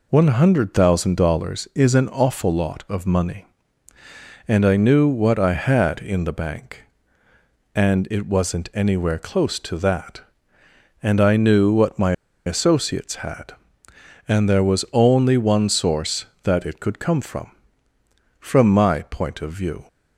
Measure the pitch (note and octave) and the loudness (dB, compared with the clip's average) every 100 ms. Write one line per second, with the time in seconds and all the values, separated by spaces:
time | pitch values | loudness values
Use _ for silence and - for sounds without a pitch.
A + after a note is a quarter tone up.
0 | _ C#3+ E3 A2+ F3+ F3 G#2 - F2+ F2 | _ 2 4 4 4 4 0 2 4 4
1 | F#2 F2 E2+ E2 F#2 G2 - - C3+ C3 | 0 0 2 0 -4 -10 -10 0 2 4
2 | C3 - B2+ - G2 E2+ D#2+ - - G2 | 0 -2 -2 0 -2 -2 -4 -8 -10 -6
3 | F#2 F2+ F2 G2+ - _ _ _ _ _ | -2 0 -2 -8 -20 _ _ _ _ _
4 | - - - - - G#2+ G2+ G2 A2 D3 | -20 -20 -20 -16 -2 2 4 4 4 4
5 | D3 B2+ A2 G#2+ F#2 F2 - C3 E2+ D#2+ | 2 2 0 2 0 0 0 0 0 -2
6 | - F#2+ E2 E2 D#2+ D2+ - - _ _ | -6 -4 -4 -6 -8 -10 -16 -20 _ _
7 | _ _ _ _ _ _ _ - G2+ F#2+ | _ _ _ _ _ _ _ -2 0 0
8 | F#2 G#2 G2+ F#2+ F#2 F2 E2+ G#2 G2+ F#2+ | -2 -6 -2 -2 -2 -6 -6 -2 -2 0
9 | E2+ D#2+ - G3 D#3 - - E2 F#2+ F2 | -2 -6 -6 -4 -4 -6 -10 -4 -2 -4
10 | - - _ _ _ _ _ _ _ _ | -8 -20 _ _ _ _ _ _ _ _
11 | A2 G#2 G2+ G#2+ A2 G#2 G2+ A2 G#2+ - | -2 2 2 4 4 4 4 2 0 0
12 | F#2 F2+ _ _ - F2 E3+ D#3 - F#2 | -2 -2 _ _ -8 -2 0 0 -2 -8
13 | - - D#2 - - - _ _ - _ | -10 -12 -12 -12 -18 -20 _ _ -20 _
14 | - - - G#2+ G2+ G2 F#2+ F#2+ - A#2+ | -20 -20 -4 0 2 2 2 0 -2 2
15 | A#2+ C3 B2+ B2+ G#2+ G#2 G#2 - F#2 D#2 | 4 4 2 0 2 0 0 -2 -2 -2
16 | D#2+ - - _ - F2+ D#2+ - G#2+ - | -4 -10 -12 _ -2 -2 -2 -8 -8 -6
17 | - D#3+ - - - _ _ _ _ _ | -4 -4 -4 -12 -12 _ _ _ _ _
18 | _ _ _ _ - C#3 A2 G2 G2+ D2+ | _ _ _ _ 0 4 6 4 4 0
19 | - - F2+ - D#2 F#2 F2+ - - _ | -6 -8 -8 -8 -12 -8 -8 -8 -16 _
20 | _ | _